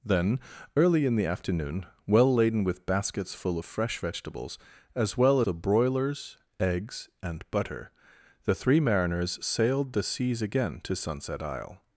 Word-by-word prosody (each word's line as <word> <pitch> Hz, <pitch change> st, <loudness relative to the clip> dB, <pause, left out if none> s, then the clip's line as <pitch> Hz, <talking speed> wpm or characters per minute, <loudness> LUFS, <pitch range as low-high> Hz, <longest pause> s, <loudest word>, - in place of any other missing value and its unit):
Then, 100 Hz, +3 st, +2 dB, 0.4 s
early 160 Hz, 0 st, +5 dB
in 125 Hz, -3 st, +2 dB
the 105 Hz, -3 st, +2 dB
afternoon, 85 Hz, -1 st, -3 dB, 0.2 s
well 120 Hz, +6 st, +7 dB
laden 115 Hz, -3 st, +3 dB
with 90 Hz, -1 st, -3 dB
baskets 95 Hz, 0 st, -2 dB
full 90 Hz, -3 st, -3 dB
of 85 Hz, -, -4 dB
fresh 110 Hz, +5 st, -3 dB
vegetables -, -, -7 dB, 0.4 s
as 115 Hz, -1 st, -1 dB
well 130 Hz, +1 st, +6 dB
the 100 Hz, -6 st, +1 dB
broilers, 130 Hz, +10 st, 0 dB, 0.2 s
eggs, 95 Hz, +5 st, -2 dB
and 85 Hz, -3 st, -8 dB
butter, -, -, -4 dB, 0.5 s
the -, -, +2 dB
three 135 Hz, +5 st, +4 dB
mariners 90 Hz, -, +1 dB
sailed 130 Hz, +3 st, +1 dB
the 105 Hz, -, +1 dB
seas 125 Hz, -2 st, -1 dB
again 115 Hz, +4 st, -1 dB
to 95 Hz, -, -4 dB
Sunset 80 Hz, -5 st, -6 dB
Isle. -, -, -8 dB
105 Hz, 150 wpm, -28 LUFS, 90-125 Hz, 0.5 s, well